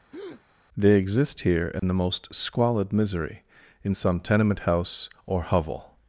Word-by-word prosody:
They 105 Hz, 0 st, +6 dB
exist 105 Hz, +9 st, +1 dB
here 85 Hz, -1 st, +1 dB
in 95 Hz, +2 st, -4 dB
the -, -, 0 dB
most 90 Hz, 0 st, -2 dB
squalid 115 Hz, -5 st, +1 dB
misery 100 Hz, -7 st, -2 dB, 0.4 s
in 100 Hz, -, -1 dB
some 90 Hz, -3 st, +1 dB
tenement 105 Hz, +1 st, +2 dB
house 85 Hz, +1 st, 0 dB, 0.2 s
or 95 Hz, -2 st, -2 dB
hovel. 80 Hz, -, -3 dB
95 Hz, 140 wpm, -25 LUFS, 90-105 Hz, 0.4 s, They